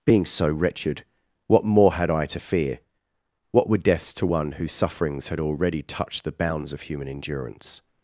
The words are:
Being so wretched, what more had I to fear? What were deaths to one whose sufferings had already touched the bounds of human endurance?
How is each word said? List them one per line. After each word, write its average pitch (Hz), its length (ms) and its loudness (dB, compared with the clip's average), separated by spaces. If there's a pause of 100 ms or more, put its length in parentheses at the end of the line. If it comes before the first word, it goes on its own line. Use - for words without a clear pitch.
Being 104 200 6
so 80 240 2
wretched, 78 540 -2 (440)
what 110 160 6
more 104 300 6
had 85 160 -2
I 80 180 0
to - 120 -8
fear? 76 420 -2 (720)
What - 180 2
were 107 80 4
deaths 87 380 0
to - 120 -2
one 78 280 0
whose 80 200 -4
sufferings 76 580 -2
had 76 100 -4
already 78 440 -2
touched - 420 -6
the 90 60 -4
bounds 78 420 -4
of 69 100 -10
human 71 240 -8
endurance? 67 760 -8 (220)